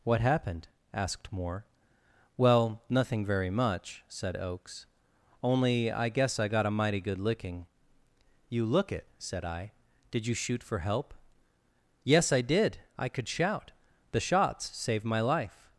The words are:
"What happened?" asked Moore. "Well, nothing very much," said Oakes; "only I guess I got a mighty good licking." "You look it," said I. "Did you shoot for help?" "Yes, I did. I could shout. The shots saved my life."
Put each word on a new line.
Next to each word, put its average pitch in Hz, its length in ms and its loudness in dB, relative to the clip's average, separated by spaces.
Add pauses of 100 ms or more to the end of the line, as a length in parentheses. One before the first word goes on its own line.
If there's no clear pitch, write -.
"What 117 180 2
happened?" 110 460 0 (260)
asked - 380 -4
Moore. 90 340 -6 (720)
"Well, 117 540 4
nothing 120 360 0
very 95 240 0
much," 101 600 -2
said 92 280 -6
Oakes; 92 500 -8 (560)
"only 123 500 2
I 117 160 -2
guess 127 320 0
I 107 80 0
got 107 180 2
a 104 40 2
mighty 104 300 0
good 98 180 -4
licking." 92 480 -4 (800)
"You 117 180 0
look 160 260 0
it," - 160 -8 (100)
said 90 260 -8
I. 87 280 -8 (380)
"Did 113 160 -4
you 120 80 0
shoot 123 280 -4
for - 160 -4
help?" 101 360 -2 (880)
"Yes, 156 300 4
I 127 100 4
did. 160 360 2 (200)
I 127 100 -4
could 120 200 -6
shout. 180 440 -2 (400)
The 117 80 2
shots - 560 0
saved 110 280 -2
my 113 160 0
life." 127 480 -2 (100)